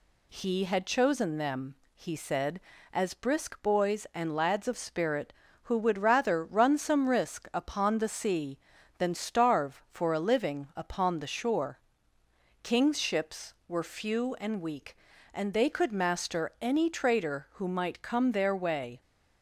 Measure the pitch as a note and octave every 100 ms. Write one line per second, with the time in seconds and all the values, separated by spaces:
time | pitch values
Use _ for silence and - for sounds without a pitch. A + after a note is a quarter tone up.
0 | _ _ _ - F#3+ F#3 F#3+ F#3+ F#3 -
1 | B3+ C#4 F#3 D#3 D3 C3 C3 - _ _
2 | - D#3+ - C#3 C#3 F3+ - - - -
3 | F#3 - A#3+ D#4 - - G#3 G#3 G3+ G#3
4 | - E3+ E3 D3+ E3 G#3 A3+ - - -
5 | E3 D3 - - - _ - A#3 A3 G3
6 | G#3+ B3+ A#3+ E3 E3 F#3 B3+ D4 - D4
7 | C4 B3 D#3+ - - F3 - G3+ G3+ A3
8 | G#3+ - A3 E3+ C#3+ C#3 _ - - _
9 | F3 F3 - - B3 G3 C#3+ - _ -
10 | E3+ D#3+ F3+ B3+ F3+ C#3+ C#3 - - -
11 | F3+ E3+ C#3+ - A#3+ G3+ C3+ - _ _
12 | _ _ _ _ _ _ - A#3 C#4+ C#4+
13 | - D#3+ D#3 - - _ - E3+ D#3+ -
14 | G#3+ A3+ B3 - G#3 G#3+ E3 D3 - -
15 | _ - - F#3 G3+ G3+ C#4+ - E4+ G3+
16 | F3+ F3 - E3+ D#3+ _ A#3+ D4 E4 -
17 | B3+ A#3 E3 C#3 - - F#3 F3+ F3+ -
18 | - A#3+ B3+ G3+ G3 G3 F3+ D3+ B2 A#2+
19 | _ _ _ _